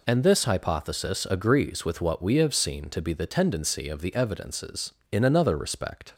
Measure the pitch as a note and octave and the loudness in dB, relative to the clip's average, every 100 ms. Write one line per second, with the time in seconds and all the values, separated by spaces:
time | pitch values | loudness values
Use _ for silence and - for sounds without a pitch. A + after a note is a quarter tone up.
0 | - B2 D#3 G3+ - F#2 - D#2 - D#2 | 2 4 6 4 4 2 2 -2 -2 -6
1 | - F#2 - F#2 G#2 C#3 E2+ - E2 E2 | -4 -4 -2 0 4 4 2 -4 -6 -2
2 | E2+ D#2 F2+ D3 D#3 - - C#2+ D2+ - | -2 0 2 2 2 0 -2 -4 -6 -4
3 | E2 D#2+ F2 - F#3 F2 D2+ - C#2+ D2+ | -4 -4 -2 0 0 0 -4 -4 -6 -6
4 | F2 A#2+ A#2+ - - - - - - _ | -4 -2 -2 -4 -8 -10 -10 -10 -10 _
5 | _ G2+ B2+ D#3+ C#3 D2+ - - C#2+ - | _ 2 4 4 4 0 -4 -6 -8 -10
6 | - | -20